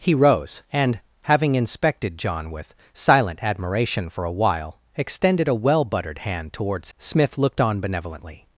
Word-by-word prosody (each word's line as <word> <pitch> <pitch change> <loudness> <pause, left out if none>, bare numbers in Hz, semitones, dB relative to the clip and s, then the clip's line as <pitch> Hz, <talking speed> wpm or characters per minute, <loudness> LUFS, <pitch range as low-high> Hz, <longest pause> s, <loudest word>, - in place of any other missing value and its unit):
He 175 -4 +4
rose, 145 0 +3
and, 130 -6 +1 0.2
having 150 -1 +3
inspected 120 - 0
John 80 -1 -5
with 75 -1 -13 0.2
silent 110 -12 +4
admiration 105 -1 -2
for 90 +2 -8
a 85 - -4
while, 85 - -1 0.2
extended 185 -4 +1
a 135 - +3
well 140 +6 +2
buttered 85 - -5
hand 85 -6 -7
towards. 100 -7 -4
Smith 145 -3 +2
looked 140 0 +1
on 110 -5 +1
benevolently. 85 -5 -8
105 Hz, 155 wpm, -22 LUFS, 85-135 Hz, 0.2 s, He